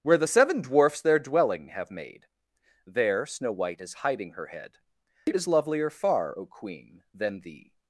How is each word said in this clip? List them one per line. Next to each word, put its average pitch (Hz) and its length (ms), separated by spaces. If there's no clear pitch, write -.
Where 160 140
the 151 100
seven 262 360
dwarfs 143 400
their 156 160
dwelling 135 500
have 90 220
made. 80 360
There 107 400
Snow 123 260
White 90 300
is 90 140
hiding 123 380
her 80 140
head; 78 300
it 226 80
Is 180 140
lovelier 151 420
far, 110 480
O 92 100
Queen, 82 580
than 98 260
thee." 82 360